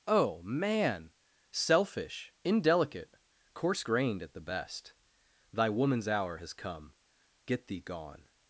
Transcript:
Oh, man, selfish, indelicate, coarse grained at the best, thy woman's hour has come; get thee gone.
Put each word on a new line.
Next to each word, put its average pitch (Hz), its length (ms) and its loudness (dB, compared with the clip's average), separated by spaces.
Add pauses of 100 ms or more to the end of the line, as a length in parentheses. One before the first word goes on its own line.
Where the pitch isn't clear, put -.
Oh, 131 340 2
man, 131 720 -2 (400)
selfish, - 800 0 (100)
indelicate, 170 680 2 (400)
coarse 185 300 -2
grained 113 420 0
at 82 120 -14
the 92 60 -12
best, - 540 -8 (580)
thy 113 180 2
woman's 117 380 2
hour 98 300 0
has 80 160 -12
come; 78 440 -10 (500)
get 123 220 -4
thee 95 120 -6
gone. 80 480 -12 (220)